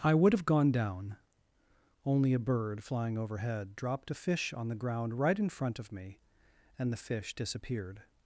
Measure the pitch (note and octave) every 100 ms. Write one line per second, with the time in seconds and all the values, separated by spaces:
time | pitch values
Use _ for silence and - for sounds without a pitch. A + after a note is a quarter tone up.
0 | D#3 D#3+ F#3+ G#3 E3 D3+ C#3+ B2 G#2+ F#2
1 | G2+ G#2 _ _ _ _ _ _ _ _
2 | C#3 C#3 C3+ B2+ A#2 A#2+ G#2+ G#2 - B2
3 | A#2 A2 A2 G#2+ A#2 A2 G2 G2+ B2+ C3+
4 | - D3 - E3+ - - A#2 A2 B2 A#2
5 | A#2 A#2 D3 G3 G3+ - C3 A2+ A#2 G2
6 | F#2 F#2+ _ _ _ _ _ - B2 A#2
7 | - A2+ - - A2 A2+ - A#2+ F#2 G2
8 | - _